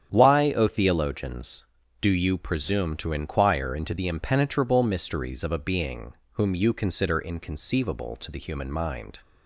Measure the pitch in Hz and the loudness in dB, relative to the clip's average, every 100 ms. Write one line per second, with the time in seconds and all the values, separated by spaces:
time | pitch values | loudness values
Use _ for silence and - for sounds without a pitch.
0 | _ 101 131 147 147 - 110 - 95 85 | _ 6 6 6 4 2 2 4 4 4
1 | 73 67 65 62 - - - _ _ _ | 0 -2 -8 -6 -6 -6 -12 _ _ _
2 | 101 92 90 92 - 82 - 101 85 78 | 0 2 2 0 -2 -2 0 0 0 -2
3 | 82 76 76 - 101 78 67 69 80 90 | -4 -4 -2 4 4 4 -2 -4 -4 -2
4 | 92 82 - 135 139 - 127 127 120 95 | -2 -4 0 0 2 0 2 2 2 0
5 | - 76 64 64 82 80 71 92 73 60 | -2 -4 -4 -6 -4 -4 -2 -2 -2 -6
6 | 57 - _ - 101 90 110 117 101 - | -12 -18 _ -2 -2 2 0 2 -2 0
7 | 92 80 82 85 - 73 - 131 113 65 | 0 0 -2 -8 -6 -4 0 0 -2 -4
8 | 58 57 - 73 - 76 67 76 82 62 | -8 -8 -8 -8 -8 -6 -4 -4 -4 -6
9 | 52 - _ _ | -10 -18 _ _